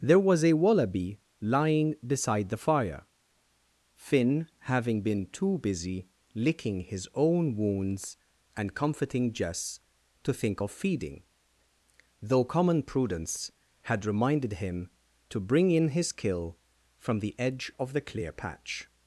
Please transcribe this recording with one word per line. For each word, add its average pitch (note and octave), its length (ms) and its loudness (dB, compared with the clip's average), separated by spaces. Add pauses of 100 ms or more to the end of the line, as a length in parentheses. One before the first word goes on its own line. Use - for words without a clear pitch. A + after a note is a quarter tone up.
There E3 160 8
was F#3 240 4
a E3 100 6
wallaby A2 640 2 (200)
lying D3+ 540 2 (120)
beside A2 440 0
the G#2+ 80 -4
fire, G#2+ 480 0 (880)
Finn C#3+ 560 2 (120)
having A#2+ 420 0
been G2 260 -2
too F#3+ 300 -2
busy F#2 500 -4 (260)
licking A2+ 460 -2
his F#2 360 -8
own D#3 420 2
wounds G2 580 -2 (400)
and G2+ 180 -4
comforting C3 600 -2
Jess - 480 -6 (420)
to C3+ 100 -2
think G#2 280 -2
of G2+ 100 -4
feeding, G2 540 -6 (1000)
though B2+ 220 4
common E3+ 400 2
prudence F#2 680 -4 (340)
had G#2+ 220 -2
reminded A2 560 0
him F2+ 300 -6 (380)
to A2 100 -4
bring D3+ 320 4
in E3 160 4
his E3 240 -2
kill F2 460 -4 (380)
from A2+ 220 -2
the G#2 220 -4
edge B2+ 400 -4
of C3 120 -6
the C#3+ 100 -2
clear E2+ 300 -8
patch. - 580 -12 (180)